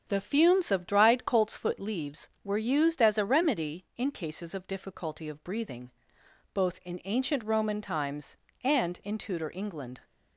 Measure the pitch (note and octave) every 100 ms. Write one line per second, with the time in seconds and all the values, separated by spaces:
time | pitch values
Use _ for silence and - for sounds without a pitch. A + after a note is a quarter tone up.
0 | _ G3 - C#4 E4+ F#4+ - F#3+ F3 G3+
1 | A3 A#3+ - A#3 G#3+ - G#3+ - G3+ G3+
2 | D3 D3 - _ G3 G#3 A3 C#4 E4 D#4+
3 | A3 G#3+ G3+ C#4+ F4 F3+ D3+ E3 _ -
4 | C4+ - D#3+ - E3+ F#3+ - F#3+ G3 -
5 | D#3+ - D#3 D3 - A3 G#3 A#2+ B2 _
6 | _ _ _ _ _ - F#3 - F3+ F3
7 | F#3+ A3+ B3+ C4+ G#3+ A3 G#3+ G#3 G3+ E3
8 | C#3+ D3 - - _ _ C4 D4 F3 F3
9 | G#3 G#3+ - E3+ D#3+ - G#3 E3 B2 B2+
10 | _ _ _